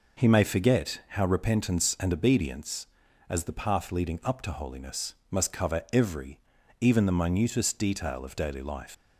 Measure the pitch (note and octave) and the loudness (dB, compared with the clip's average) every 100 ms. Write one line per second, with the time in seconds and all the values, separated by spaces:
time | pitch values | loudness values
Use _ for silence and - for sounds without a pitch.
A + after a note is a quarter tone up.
0 | _ - A#2+ A2 G2 G2 G#2+ B2+ D2 - | _ 2 6 6 6 2 2 2 -2 -12
1 | _ - F#2 F#2 A2+ A2 - F2 - - | _ -2 0 2 2 0 0 0 0 -2
2 | F#2 E2+ A2+ C3 D2 B1+ - - - _ | -2 2 2 2 0 -6 -10 -12 -12 _
3 | _ _ _ F2 - - - F#2+ - F2+ | _ _ _ -6 -4 -6 -2 -2 -2 -2
4 | E2+ E2 B2+ B2+ - D2+ C#2 C2 C2+ - | -2 -2 -4 -4 -6 -8 -8 -10 -10 -10
5 | - - _ F#2+ - - F2+ E2 - A#2+ | -10 -12 _ -2 -2 -2 -2 -2 2 2
6 | A2+ D2+ C2+ - _ _ _ _ A#2+ A2+ | 2 -2 -12 -18 _ _ _ _ 4 6
7 | G2 F2+ E2+ F2+ A#2 A#2+ - - G2+ G2 | 4 4 2 2 2 0 -2 0 -2 -2
8 | D#2 C2 C2 - D2+ C2+ C2+ C#2 - - | -4 -6 -10 -6 -4 -4 -8 -10 -12 -20
9 | _ | _